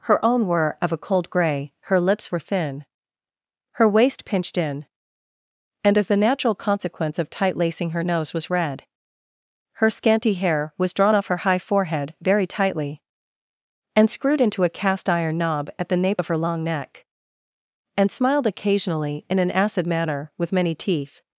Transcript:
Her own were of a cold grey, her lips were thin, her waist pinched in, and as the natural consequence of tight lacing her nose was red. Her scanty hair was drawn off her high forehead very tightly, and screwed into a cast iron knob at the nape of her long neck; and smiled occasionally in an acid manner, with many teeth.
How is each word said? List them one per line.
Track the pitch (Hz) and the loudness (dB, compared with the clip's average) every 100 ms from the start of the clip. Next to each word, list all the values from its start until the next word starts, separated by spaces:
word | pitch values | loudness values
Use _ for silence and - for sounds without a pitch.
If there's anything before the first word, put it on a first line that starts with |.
Her | - 214 | 2 2
own | 233 247 196 | 4 2 2
were | 170 156 - | 2 2 0
of | 170 | -4
a | 165 | -4
cold | - 190 170 | 0 0 0
grey, | 180 165 143 139 _ | 0 0 0 -6 _
her | - 185 | 0 2
lips | 180 208 - | 2 0 -2
were | 170 | -6
thin, | - 185 151 135 - _ _ _ _ _ _ _ _ | -4 -4 -4 -8 -14 _ _ _ _ _ _ _ _
her | - 220 | 2 4
waist | 208 240 - | 4 2 0
pinched | - 190 - - | -4 -2 -2 -2
in, | 156 143 147 _ _ _ _ _ _ _ _ _ | -4 -6 -12 _ _ _ _ _ _ _ _ _
and | 208 | 2
as | 202 196 | 2 2
the | 202 | 2
natural | 214 269 240 | 2 2 -2
consequence | 202 - 202 170 - 156 151 | -2 -2 -2 -4 -4 -4 -2
of | 156 | -6
tight | - 190 | -2 -2
lacing | 170 170 - 170 | 0 -2 -2 -4
her | 170 | -2
nose | 175 170 156 | -2 -2 -2
was | 165 - | -6 -2
red. | 180 156 135 _ _ _ _ _ _ _ _ _ | -2 -2 -6 _ _ _ _ _ _ _ _ _
Her | - 220 | 0 0
scanty | - 220 220 220 | 2 2 2 2
hair | 185 185 151 156 | 0 0 0 -2
was | - 185 | -2 -2
drawn | - 196 | 2 4
off | 214 - | 2 0
her | 180 | -2
high | 202 185 | 0 0
forehead | - 196 175 156 143 - | 0 0 0 -2 -4 -4
very | - 208 185 | 0 0 0
tightly, | - 196 156 143 151 _ _ _ _ _ _ _ _ _ | 0 -2 0 -6 -8 _ _ _ _ _ _ _ _ _
and | - 220 | 2 2
screwed | - 269 294 | 2 0 2
into | 226 - | 2 2
a | 175 | -2
cast | - 196 190 - | 0 -2 0 0
iron | 170 165 165 | 0 0 -2
knob | 165 151 147 - | -2 -2 -6 -8
at | 175 | -2
the | 180 | 0
nape | 185 202 | 0 -2
of | |
her | 165 165 | -2 -2
long | 165 165 | -2 -2
neck; | 160 156 131 - _ _ _ _ _ _ _ _ _ | -4 -4 -8 -18 _ _ _ _ _ _ _ _ _
and | - 196 | 0 0
smiled | - 254 285 233 | 2 0 2 0
occasionally | - 208 196 190 156 151 147 - | -2 0 0 0 -2 -2 -6 -2
in | 190 | 0
an | 180 | 0
acid | 185 208 - 170 | 0 0 -2 -2
manner, | 165 160 143 151 - | -2 -2 -4 -8 -6
with | 170 | -2
many | 190 175 | 0 0
teeth. | 160 - 165 139 - _ | -2 -2 -2 -4 -12 _